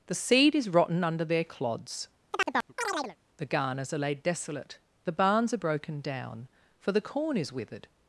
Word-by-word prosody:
The 180 Hz, -, -3 dB
seed 265 Hz, -, +7 dB
is 285 Hz, -7 st, +2 dB
rotten 175 Hz, -1 st, +4 dB
under 165 Hz, 0 st, 0 dB
their 165 Hz, 0 st, +1 dB
clods, -, -, -6 dB, 1.3 s
the 150 Hz, -, -6 dB
garners 135 Hz, -2 st, -2 dB
are 160 Hz, -, -2 dB
laid 145 Hz, -1 st, -2 dB
desolate, 160 Hz, -2 st, -4 dB, 0.3 s
the 180 Hz, -, -2 dB
barns 205 Hz, +7 st, +4 dB
are 240 Hz, -, -2 dB
broken 155 Hz, -1 st, -3 dB
down; 130 Hz, -4 st, -8 dB, 0.3 s
for 200 Hz, -, -2 dB
the 215 Hz, -, +4 dB
corn 295 Hz, +8 st, -2 dB
is -, -, -3 dB
withered. -, -, -10 dB
165 Hz, 165 wpm, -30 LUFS, 145-200 Hz, 1.3 s, seed